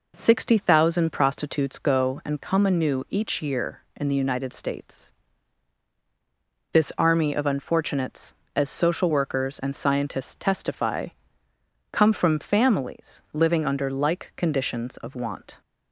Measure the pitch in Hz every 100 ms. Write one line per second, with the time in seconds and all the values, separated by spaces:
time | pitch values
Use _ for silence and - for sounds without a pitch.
0 | _ - - 233 - 220 - 156 165 170
1 | 165 - 139 - 151 - 139 - - 131
2 | 131 139 - 151 - 190 202 175 156 131
3 | - 202 220 - 147 131 76 - _ -
4 | 143 139 135 127 131 - 123 92 - -
5 | - _ _ _ _ _ _ _ _ _
6 | _ _ _ _ _ _ _ 160 151 -
7 | 165 165 151 - 143 139 - 165 156 139
8 | 127 - - _ _ - 143 - 170 165
9 | 175 147 135 135 131 - 135 139 143 139
10 | 143 139 - - - 190 - - 113 85
11 | - _ _ _ _ _ _ _ _ -
12 | 214 214 170 156 - 208 262 175 123 -
13 | - - _ 151 160 160 147 139 139 135
14 | 147 175 - - 170 139 - 120 120 -
15 | 135 127 117 95 - - _ _ _